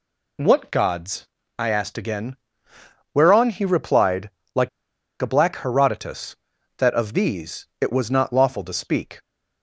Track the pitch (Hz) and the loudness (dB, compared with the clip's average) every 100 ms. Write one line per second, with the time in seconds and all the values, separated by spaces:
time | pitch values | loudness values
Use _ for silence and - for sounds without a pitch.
0 | _ _ _ - 147 294 - 135 98 87 | _ _ _ -2 2 2 2 0 0 -2
1 | 85 - _ _ _ - 117 104 101 - | -8 -14 _ _ _ -6 -2 -2 -2 -8
2 | 104 107 117 127 _ _ _ - - _ | -6 -6 -8 -12 _ _ _ -20 -20 _
3 | _ 139 165 208 247 190 196 175 - 131 | _ 2 6 6 2 -2 0 0 2 2
4 | 98 92 98 _ _ 123 127 _ _ _ | 2 0 -8 _ _ -4 -4 _ _ _
5 | _ _ 117 135 170 - 127 123 135 - | _ _ 0 2 2 0 -2 2 2 0
6 | 80 - - - _ _ _ _ 127 - | -8 -12 -14 -18 _ _ _ _ 0 0
7 | 110 127 202 92 80 - - _ 131 127 | -2 -2 -2 -4 -10 -16 -18 _ -2 -2
8 | 113 131 131 127 131 113 90 90 - 127 | 0 0 0 2 2 0 -8 -10 -4 -4
9 | - - _ _ _ _ | -4 -20 _ _ _ _